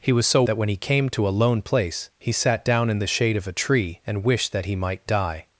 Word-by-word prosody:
He 135 - +2
was 120 -2 +3
so 130 +6 +5
that 110 -2 +1
when 110 -1 -1
he 100 - -1
came 140 +7 +1
to 110 -3 -1
a 95 - 0
lone 115 +2 +2
place 100 -5 -2
he 115 - -3
sat 115 0 +1
down 120 -1 +2
in 105 -1 -1
the 100 - -3
shade 110 -1 +1
of 100 -1 -7
a 95 - -7
tree 95 -7 0
and 105 -2 -5
wished 125 -3 +2
that 95 -3 -4
he 100 - -3
might 95 -1 -5
die. 85 -7 -2
105 Hz, 280 wpm, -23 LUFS, 95-120 Hz, -, so